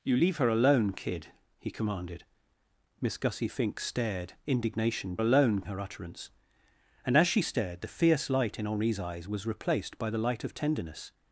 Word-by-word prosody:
"You 125 Hz, -2 st, +3 dB
leave 170 Hz, +5 st, +3 dB
her 125 Hz, -5 st, +4 dB
alone, 115 Hz, -3 st, +5 dB
Kid," -, -, -6 dB, 0.3 s
he -, -, -6 dB
commanded. 90 Hz, -6 st, -5 dB, 0.8 s
Miss -, -, -1 dB
Gussie -, -, -1 dB
Fink -, -, -2 dB
stared, 100 Hz, -7 st, -3 dB
indignation 115 Hz, -7 st, -1 dB
alone 115 Hz, -3 st, +4 dB
her 100 Hz, -1 st, -6 dB
utterance. 95 Hz, -3 st, -10 dB, 0.8 s
And 130 Hz, +3 st, +5 dB
as 170 Hz, +3 st, +8 dB
she 215 Hz, -, +4 dB
stared 90 Hz, -, -2 dB
the -, -, -6 dB
fierce 165 Hz, -4 st, +3 dB
light 130 Hz, -6 st, +1 dB
in 105 Hz, -, -2 dB
Henri's 105 Hz, 0 st, 0 dB
eyes 85 Hz, 0 st, -7 dB
was 105 Hz, 0 st, -5 dB
replaced 110 Hz, -1 st, -2 dB
by 110 Hz, -, -2 dB
the 110 Hz, 0 st, -2 dB
light 120 Hz, +1 st, -1 dB
of -, -, -5 dB
tenderness. 150 Hz, -, -3 dB
110 Hz, 170 wpm, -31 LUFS, 100-130 Hz, 0.8 s, as